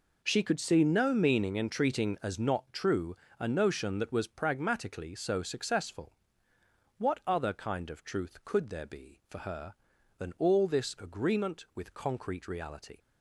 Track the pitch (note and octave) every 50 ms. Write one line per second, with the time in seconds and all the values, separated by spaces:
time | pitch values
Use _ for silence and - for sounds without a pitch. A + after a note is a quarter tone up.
0 | _ _ _ _ _ - - G#3+ G3 - D#3+ D#3+ - - E3+ E3 D#3 D3+ D#3+ G#3
1 | B3+ C4+ C4+ A3+ F3 C#3+ C3 A2 G2+ F#2+ G2 G#2+ A2 A2 - - D3 C3+ - -
2 | A2 G#2 G2+ - - G2+ F#2+ F#2+ A2+ C3+ C3+ - _ _ - - - G3 D#3+ F#2+
3 | E2+ E2 F2 _ - - - _ A#2 A2+ B2+ F3 G#3+ G3+ - - - G2+ G2 G2+
4 | A2 - B2+ A#2 A2 - _ - D#3 D#3+ C#3+ C3 D3+ G#3 A#3 A3 - - - -
5 | D#2+ E2 F2 - - - G#2+ F#2 F2+ - - F#2 - - A#3 G#3 - - - -
6 | D#2+ - _ _ _ _ _ _ _ _ _ _ _ _ _ _ _ _ _ _
7 | G#3 C4 D4+ - _ F#3 F#3 E3+ C3+ G#2+ G2 - - A2+ F#2+ F2+ F2 E2 D#2+ -
8 | _ - - G2 F2+ E2+ - - _ - - G3+ D#3+ A2+ F#2 D#2+ D2+ C#2+ - C#2
9 | C2 - - _ _ _ - - - G2 E2+ D2+ D2 F#2 - _ _ _ _ _
10 | _ _ _ _ F#2 F2+ - _ D#3+ F3 F#3+ G3 G3 F3+ D3+ C#3 B2 - - -
11 | G#2 E2+ F2 G2 A#2+ F3 A3 G#3 G3+ F#3+ - - - _ _ F#2 F2+ - _ -
12 | - C#3 C3 A#2+ - - F#2 F2+ - - F2+ E2+ E2 D2+ D2+ C#2+ - - - _
13 | _ _ _ _